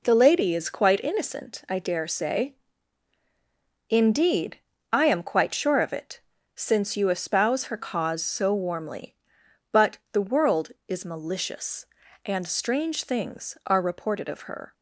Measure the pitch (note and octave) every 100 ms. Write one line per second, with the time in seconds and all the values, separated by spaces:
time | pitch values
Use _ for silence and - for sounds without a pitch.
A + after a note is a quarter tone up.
0 | - A3+ C4 E4+ F#3+ E3+ E3 - G#3 G3
1 | - G#4 - - - - - F#3 F3+ E3+
2 | D#3+ - D3+ - C#4 _ _ _ _ _
3 | _ _ _ _ _ _ _ _ _ A3+
4 | A3+ A#3 F4 G#3 D#3 - _ _ _ B3
5 | D#4 F3 E3+ F#3+ - - D4 C#4 D#3 -
6 | - - _ _ _ - - A3 G3+ G#3
7 | G3 F3+ - F#3+ A3 C4 - A3 - F3
8 | D#3+ E3 - - G3 G#3 F3+ E3+ D3+ A#2+
9 | - _ _ _ _ _ _ G#3+ G#3+ -
10 | _ G#3 G3 C4+ D4+ D#3+ D#3 - - F#3
11 | F3 E3 D#3+ F3+ - - - - - _
12 | _ _ - F#3+ E3+ - - C4 E4 D#4
13 | - B3 E3+ - - - - F#3+ F3 F3+
14 | - G#3 - D3 - - - _